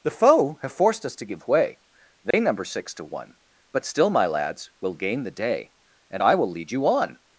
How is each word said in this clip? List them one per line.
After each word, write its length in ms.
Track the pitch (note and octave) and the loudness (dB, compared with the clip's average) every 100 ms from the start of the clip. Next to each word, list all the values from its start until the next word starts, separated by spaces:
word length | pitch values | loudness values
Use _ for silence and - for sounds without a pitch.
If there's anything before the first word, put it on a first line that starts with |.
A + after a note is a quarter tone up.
The 80 | D3+ | -6
foe 460 | - A#3+ D#4 C#3+ D#3 | 4 6 6 4 -4
have 80 | C3+ | -12
forced 340 | - G3+ A3 | 2 2 2
us 100 | C3+ - | -8 -10
to 80 | |
give 220 | G#2+ F2 - | -10 -10 2
way, 300 | D3 - - _ _ _ _ | 2 2 -4 _ _ _ _
They 160 | - G#3+ | 0 2
number 260 | A3 G2+ | 2 -2
six 260 | F#2 G#2 - | -6 -8 -10
to 100 | - | -14
one, 300 | D#2 C#2 A1 _ _ _ _ | -12 -12 -12 _ _ _ _
But 140 | C3+ | -6
still, 240 | - - E3+ | -4 2 2
my 160 | B2 | 4
lads, 460 | F2+ D2+ D2 - - _ | 2 0 -4 -8 -16 _
we'll 140 | F#2+ | -6
gain 260 | E2 F#2+ B2 | -4 -4 -4
the 80 | A2 | -6
day, 420 | D2+ A2 D#2 - _ _ _ _ | -6 -4 -4 -6 _ _ _ _
And 140 | F#2+ | 0
I 140 | G2 F3+ | 2 4
will 140 | G#2+ | 0
lead 220 | E2+ E2 | -4 -6
you 140 | C3 C#3+ | -2 0
on." 340 | C4+ G3 - _ | 0 -2 -8 _